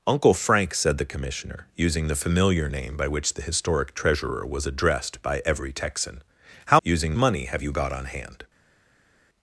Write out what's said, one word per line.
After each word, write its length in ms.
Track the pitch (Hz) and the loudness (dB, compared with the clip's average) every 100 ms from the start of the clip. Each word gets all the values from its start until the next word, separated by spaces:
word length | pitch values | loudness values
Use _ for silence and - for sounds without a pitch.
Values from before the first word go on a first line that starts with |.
| - | 2
"Uncle 260 | 139 120 | 6 6
Frank," 400 | 95 - 107 90 | 6 4 2 2
said 240 | - 80 71 | 0 0 0
the 80 | |
commissioner, 600 | 67 - 65 - - - - | -4 -6 -8 -8 -10 -14 -14
using 320 | - 85 78 78 | -2 0 0 -2
the 80 | |
familiar 520 | 73 87 87 98 87 | -2 0 2 4 2
name 300 | 73 69 64 | -2 -6 -8
by 120 | 73 71 | -4 -2
which 260 | 76 - | -2 -4
the 80 | - | -6
historic 520 | - 80 - 78 67 | -4 -4 0 0 -2
treasurer 520 | - 82 73 62 62 - | 0 2 2 -2 -6 -6
was 180 | 69 | -4
addressed 560 | 71 67 85 67 - - | -4 0 2 2 -4 -8
by 200 | 65 71 | -4 -2
every 280 | 82 76 69 | 0 -2 -4
Texan, 500 | 65 76 - - 65 _ _ - - - | -6 -6 -6 -8 -8 _ _ -20 -20 4
"how 120 | 151 | 4
using 320 | - 85 80 | 6 0 2
money 300 | 78 131 87 | 2 2 2
have 180 | 62 73 | -4 -4
you 80 | 71 | -4
got 220 | 73 69 | -2 -2
on 140 | 67 65 | -4 -8
hand?" 380 | 71 55 - - _ _ _ _ _ _ _ _ _ | -10 -14 -18 -20 _ _ _ _ _ _ _ _ _